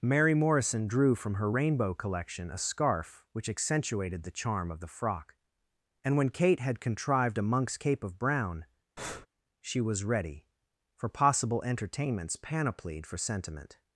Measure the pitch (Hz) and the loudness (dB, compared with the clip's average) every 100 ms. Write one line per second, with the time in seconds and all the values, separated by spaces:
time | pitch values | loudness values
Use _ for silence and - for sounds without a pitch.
0 | 120 143 156 151 156 147 120 113 107 120 | 4 4 4 4 4 4 2 -2 0 4
1 | 139 117 107 101 107 120 156 139 101 90 | 4 4 0 0 2 2 2 2 0 0
2 | 104 90 85 - 87 85 - - 147 87 | -4 -4 -4 -8 -8 -6 -6 0 2 2
3 | 80 - _ 113 113 104 - 156 - 107 | -2 -14 _ -8 -6 -4 0 0 0 -2
4 | 92 87 85 - 120 104 87 82 85 - | -2 -4 -8 -6 -2 0 -2 -6 -10 -4
5 | 117 87 - _ _ _ _ _ _ _ | -2 -2 -8 _ _ _ _ _ _ _
6 | 135 143 135 - 180 175 127 120 123 107 | 2 2 2 2 4 4 0 -2 -2 -2
7 | - 131 123 110 104 127 123 - 147 139 | 0 2 2 0 2 2 0 -2 -2 0
8 | 101 92 127 143 98 82 - _ _ - | -4 -4 0 0 -2 -6 -10 _ _ -12
9 | - - - _ _ _ - 127 113 101 | -10 -10 -16 _ _ _ -6 0 0 0
10 | 101 117 82 71 _ _ _ _ _ _ | 0 0 -2 -8 _ _ _ _ _ _
11 | 117 - 143 139 117 117 - 120 98 - | -8 4 4 4 0 -2 -2 -4 -4 -4
12 | 143 107 82 - - 160 143 - 87 78 | -2 -2 -4 -8 -6 -2 -2 -2 -8 -8
13 | - 85 - 104 82 76 - - _ | -8 -8 -4 -4 -4 -10 -12 -20 _